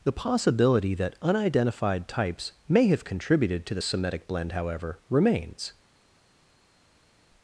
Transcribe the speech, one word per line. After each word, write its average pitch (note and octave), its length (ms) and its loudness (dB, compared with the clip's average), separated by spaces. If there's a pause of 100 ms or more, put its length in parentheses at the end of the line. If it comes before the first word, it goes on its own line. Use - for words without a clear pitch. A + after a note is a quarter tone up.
The C#3+ 80 2
possibility A#2+ 840 2
that F2+ 260 -4
unidentified B2 840 0
types - 460 -4 (140)
may A3+ 200 4
have F3 160 2
contributed F#2 640 0
to - 80 -4
the F2+ 80 -4
Semitic F2+ 460 -4
blend, E2+ 260 -4
however, E2+ 560 -6
remains. C3 640 0 (1700)